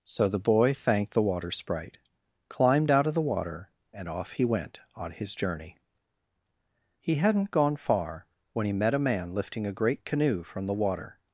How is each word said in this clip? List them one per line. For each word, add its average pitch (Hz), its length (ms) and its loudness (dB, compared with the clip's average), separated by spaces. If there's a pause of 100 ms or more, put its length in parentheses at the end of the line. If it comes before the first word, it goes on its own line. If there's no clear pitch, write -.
So - 240 0
the 98 120 0
Boy 113 340 4
thanked 104 400 0
the 113 80 2
Water 90 300 -2
Sprite, - 480 -6 (500)
climbed 143 420 4
out 139 160 4
of 151 80 -2
the 160 80 0
water 87 480 -4 (220)
and 95 160 -10
off 87 260 -6
he 127 120 2
went 95 340 -2 (160)
on 85 160 -8
his - 240 -6
journey. 85 420 -4 (1200)
He 156 160 -2
hadn't 196 360 0
gone 147 240 4
far 82 500 -2 (280)
when 107 120 0
he 101 60 0
met 107 220 2
a 143 60 0
man 95 340 -2
lifting 104 320 -4
a 101 60 -2
great 113 320 0
canoe 143 400 0
from 95 240 -6
the 101 60 0
water. 98 460 -2 (140)